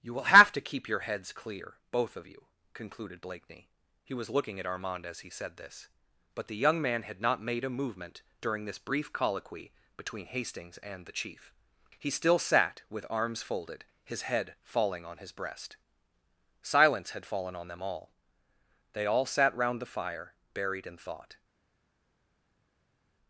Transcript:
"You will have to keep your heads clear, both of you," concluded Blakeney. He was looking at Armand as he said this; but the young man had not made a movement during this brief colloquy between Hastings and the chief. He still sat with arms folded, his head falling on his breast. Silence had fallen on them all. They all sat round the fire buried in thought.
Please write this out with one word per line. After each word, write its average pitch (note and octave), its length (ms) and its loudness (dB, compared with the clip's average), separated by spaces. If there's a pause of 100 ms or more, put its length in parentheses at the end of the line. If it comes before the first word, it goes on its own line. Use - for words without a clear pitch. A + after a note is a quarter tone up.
"You A#2+ 140 -10
will C#3 200 6
have G3+ 180 12
to - 140 -4
keep - 220 -6
your G#2 120 2
heads G#2 300 -4
clear, - 460 -10 (140)
both A#2+ 260 0
of E2+ 100 -12
you," - 200 -20 (280)
concluded G2+ 480 -10
Blakeney. F2+ 480 -10 (360)
He - 80 -8
was A#2+ 160 -4
looking A2+ 300 0
at F#2 80 -4
Armand F#2 380 -4
as F2 160 -10
he F#2 80 -16
said F2 280 -8
this; - 320 -14 (460)
but - 120 -6
the G#2+ 100 -8
young D#3 240 4
man A#2+ 220 0
had G2+ 160 -12
not A#2 240 2
made A#2+ 220 -2
a C3 100 -2
movement G2 480 -6 (180)
during G#2+ 240 -2
this G#2 140 -8
brief C#3+ 320 -4
colloquy F#2 640 -2 (240)
between G#2+ 300 -8
Hastings F#2+ 500 -8
and F#2+ 280 -12
the - 80 -16
chief. - 400 -10 (460)
He C#3+ 120 -2
still E3+ 280 4
sat G2+ 500 4
with G#2 220 -6
arms A2+ 320 -2
folded, E2 420 -6 (200)
his A2+ 180 -6
head A#2 400 -2
falling F#2+ 420 0
on E2+ 120 -10
his F#2+ 160 -14
breast. - 420 -8 (880)
Silence C#3 480 4
had G2+ 160 -8
fallen F#2 300 -2
on F2 100 -8
them F2 160 -10
all. F#2+ 300 -6 (800)
They G#2 120 -2
all A#2 200 4
sat C3+ 320 4
round B2 240 0
the A#2+ 120 -10
fire F2 420 -6 (180)
buried F#2+ 340 -4
in F2 100 -10
thought. - 420 -12 (1900)